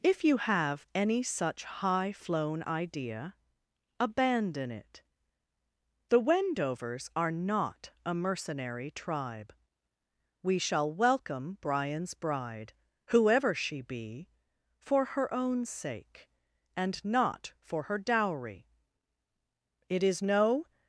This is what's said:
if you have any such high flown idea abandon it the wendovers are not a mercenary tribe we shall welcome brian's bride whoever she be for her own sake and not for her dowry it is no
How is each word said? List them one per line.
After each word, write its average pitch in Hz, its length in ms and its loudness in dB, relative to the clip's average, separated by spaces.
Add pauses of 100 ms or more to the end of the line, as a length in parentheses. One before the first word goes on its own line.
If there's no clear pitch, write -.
if 381 200 4
you 294 140 6
have 160 580 0
any 220 260 2
such - 420 -2
high 185 480 0
flown 160 520 -2
idea 156 720 -6 (640)
abandon 220 720 0
it - 320 -14 (1040)
the 240 100 6
wendovers 214 960 -2
are 165 140 0
not 175 640 -2 (120)
a 175 120 -4
mercenary 143 760 -4
tribe 123 640 -6 (880)
we 185 160 2
shall 151 340 0
welcome 185 680 0
brian's 143 540 -2
bride 120 580 -4 (360)
whoever 233 440 6
she 143 280 -4
be 120 460 -8 (520)
for 269 260 2
her - 260 -2
own 254 340 0
sake - 600 -10 (480)
and 185 300 -2
not 214 540 0
for 156 240 -4
her 208 160 -2
dowry 180 680 -2 (1200)
it 185 120 0
is 190 200 2
no 214 440 4 (240)